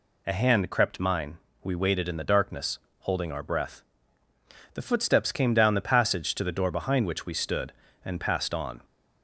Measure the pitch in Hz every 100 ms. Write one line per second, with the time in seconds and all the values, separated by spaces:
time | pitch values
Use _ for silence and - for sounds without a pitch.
0 | _ _ - 92 127 113 92 - 107 -
1 | 95 87 73 82 _ _ 98 90 95 92
2 | 87 80 78 101 98 73 - - _ _
3 | - 92 82 71 76 82 69 - _ _
4 | _ _ _ _ _ - - - - 226
5 | - 117 - - 127 113 107 101 - 123
6 | 113 87 78 - 90 85 92 82 104 135
7 | 98 78 - 82 - 82 65 - _ _
8 | - 87 - 85 - 82 69 58 _ _
9 | _ _